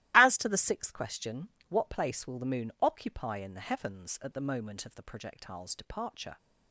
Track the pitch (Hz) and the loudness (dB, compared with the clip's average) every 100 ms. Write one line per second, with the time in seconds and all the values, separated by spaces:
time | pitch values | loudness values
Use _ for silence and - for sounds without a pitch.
0 | _ 226 254 - 220 196 - 196 - - | _ 10 10 8 2 0 2 -2 -4 -6
1 | 110 - 113 120 196 _ _ 196 - - | -6 -4 -6 -6 -10 _ _ 0 0 -2
2 | 147 - - 127 127 127 113 - 302 - | -2 -2 -6 -4 -2 -2 -2 2 0 2
3 | 220 - 123 208 196 190 - 247 - 95 | -10 -6 -4 -4 -6 -10 -6 -4 -4 -8
4 | 87 - 135 135 139 131 107 101 113 - | -10 -8 -8 -6 -4 -4 -6 -10 -12 -14
5 | - 113 104 - - 90 90 - - - | -14 -12 -12 -14 -12 -10 -8 -10 -8 -8
6 | 233 - - - _ _ _ | -8 -8 -14 -14 _ _ _